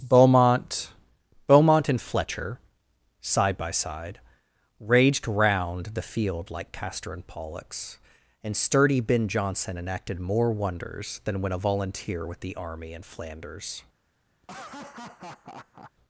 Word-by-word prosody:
Beaumont 125 -1 +6 0.6
beaumont 155 +1 +7
and 125 -4 0
Fletcher, - - -5 0.6
side - - +1
by - - -6
side, - - -4 0.6
raged 125 +5 +4
round 100 -5 +1
the 110 +1 -6
field 95 -9 -5
like - - -10
Castor - - -8
and - - -13
Pollux, 80 -1 -11 0.4
and 105 -2 -6
sturdy 135 +4 +4
Ben 115 -1 +1
Jonson 100 -2 -3
enacted 90 0 -7
more 110 +6 0
wonders 100 -5 -6
than 95 -2 -4
when 100 -1 -3
a 90 - -3
volunteer 100 -3 -4
with 85 +1 -11
the 95 +2 -9
army 80 -1 -11
in 85 +2 -14
Flanders. 80 -5 -12
100 Hz, 115 wpm, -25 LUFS, 90-125 Hz, 0.6 s, beaumont